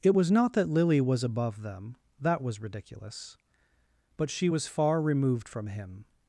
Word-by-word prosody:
It 195 0 +6
was 190 -2 +3
not 235 +3 +4
that 200 -3 +1
Lily 160 -2 +4
was 130 -1 0
above 115 -3 -3
them. 105 +3 -12 0.2
That 170 +1 +1
was 120 -5 -6
ridiculous. 110 +1 -13 0.8
But 155 -2 -2
she 180 +5 0
was 160 -5 0
far 155 +1 +1
removed 135 -7 0
from 110 -3 -9
him. 100 0 -12
130 Hz, 170 wpm, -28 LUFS, 110-160 Hz, 0.8 s, It